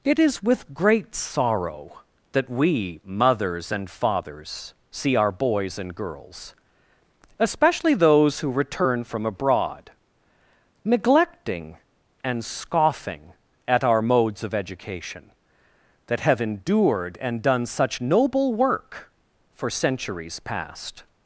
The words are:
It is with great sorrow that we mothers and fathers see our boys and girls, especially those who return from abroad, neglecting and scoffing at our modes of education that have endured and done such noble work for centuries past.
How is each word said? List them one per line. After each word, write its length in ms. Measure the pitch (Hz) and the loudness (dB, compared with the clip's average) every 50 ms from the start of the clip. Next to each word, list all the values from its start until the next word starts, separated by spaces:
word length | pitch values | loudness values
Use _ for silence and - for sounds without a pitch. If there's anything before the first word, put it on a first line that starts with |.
| _ | _
It 140 | 277 294 | 0 2
is 240 | 320 320 294 247 - | 4 4 2 2 0
with 320 | 196 226 254 - - - 139 | 0 0 0 0 -2 -16 -6
great 400 | - 175 208 226 220 156 - - | 0 2 4 4 2 0 -6 -10
sorrow 880 | - - - - 151 127 120 110 98 87 82 76 73 71 - - - _ _ _ _ _ _ | -10 -10 -4 -2 0 2 2 2 0 -2 -4 -6 -10 -16 -16 -18 -20 _ _ _ _ _ _
that 180 | - 135 127 - | -2 -2 -2 -2
we 520 | 123 120 147 180 165 120 98 90 82 80 _ | 0 2 2 2 2 0 -2 -4 -6 -10 _
mothers 680 | 95 95 101 120 131 127 101 107 92 85 85 82 - | -8 0 2 4 4 4 4 0 -2 -2 -6 -6 -6
and 160 | - 101 98 | -6 -6 -6
fathers 880 | 92 - - - 113 101 90 - - 73 76 78 - - - - - _ _ _ _ | -10 -6 -2 -2 0 0 -2 -4 -6 -14 -14 -14 -14 -14 -14 -14 -16 _ _ _ _
see 260 | - - - 139 127 | -12 -4 -2 0 2
our 160 | 113 107 104 | 2 2 2
boys 460 | 92 - 135 127 110 101 98 95 - | 0 -2 -2 0 0 0 -2 -4 -6
and 160 | - 95 90 - | -8 -8 -8 -8
girls, 640 | - 107 87 76 71 - - - - - - - _ _ _ _ _ _ _ _ _ _ _ _ _ - _ _ | -8 -8 -8 -8 -10 -16 -18 -18 -16 -16 -18 -18 _ _ _ _ _ _ _ _ _ _ _ _ _ -20 _ _
especially 560 | - 226 214 - - 294 330 339 - - 320 285 | -2 -2 -2 2 4 4 4 4 2 0 0 2
those 460 | 190 165 156 151 151 151 147 139 - | 6 6 6 8 8 6 4 2 -2
who 100 | - 143 | -4 -2
return 540 | 120 135 139 - - - 185 131 123 120 120 | -2 -2 -2 -4 -2 0 0 0 0 -2 -4
from 240 | - - 110 107 | -4 -6 -4 -4
abroad, 640 | 113 101 - 135 135 127 110 92 76 71 71 _ - _ _ _ _ _ _ _ _ _ _ _ _ _ _ _ _ _ _ _ | -4 -4 0 2 2 2 2 2 -2 -6 -12 _ -20 _ _ _ _ _ _ _ _ _ _ _ _ _ _ _ _ _ _ _
neglecting 920 | 208 240 226 - 233 269 302 349 - - _ _ - 95 85 80 78 80 - _ _ _ _ _ _ _ _ - | 0 0 2 4 4 6 6 4 2 -2 _ _ -6 -6 -4 -6 -12 -16 -20 _ _ _ _ _ _ _ _ -4
and 200 | 131 123 117 110 | -4 -4 -4 -6
scoffing 920 | - - - - - - 165 156 156 135 - - 101 85 73 76 82 - _ _ _ _ _ _ | -8 -10 -12 -8 -2 2 4 4 2 2 -2 -8 -10 -10 -10 -14 -20 -20 _ _ _ _ _ _
at 160 | - 127 123 139 | 0 0 2 4
our 180 | 123 113 110 | 2 2 2
modes 420 | 110 117 123 123 113 110 101 - - | 4 4 4 4 4 2 -2 -6 -6
of 120 | 101 104 | -4 -4
education 760 | 104 95 87 95 - - 107 95 87 - - - 82 - - _ _ _ _ _ _ _ _ _ _ _ _ _ _ _ | -4 -4 -6 -10 -12 -10 -10 -10 -10 -10 -12 -14 -14 -18 -20 _ _ _ _ _ _ _ _ _ _ _ _ _ _ _
that 140 | - 120 117 | -4 -4 0
have 200 | - 160 131 110 | 2 2 2 2
endured 720 | 120 110 104 98 92 160 202 220 208 156 113 92 87 90 90 - | 0 -4 -4 -4 -2 0 2 2 4 2 2 0 -4 -8 -8 -8
and 220 | 123 123 117 113 110 | -6 -6 -6 -2 0
done 240 | 135 131 123 120 | 0 0 0 -2
such 340 | 117 - - 139 131 - - | -4 -2 -2 -2 -2 -2 -6
noble 540 | 123 127 160 220 269 269 - 269 277 262 226 | -2 2 2 2 2 2 0 0 0 0 0
work 580 | 208 262 262 - - _ _ - - - _ _ _ _ _ _ _ _ _ _ | 0 0 0 0 -4 _ _ -18 -18 -18 _ _ _ _ _ _ _ _ _ _
for 160 | - - 120 | -8 -6 -6
centuries 680 | - - - 147 131 127 - - 98 87 82 85 - - | -4 0 0 0 0 -2 -6 -8 -8 -8 -10 -12 -14 -12
past. 640 | - - 117 95 78 73 - - - - - - - _ _ _ _ | -8 -6 -6 -6 -6 -8 -12 -14 -16 -16 -16 -18 -20 _ _ _ _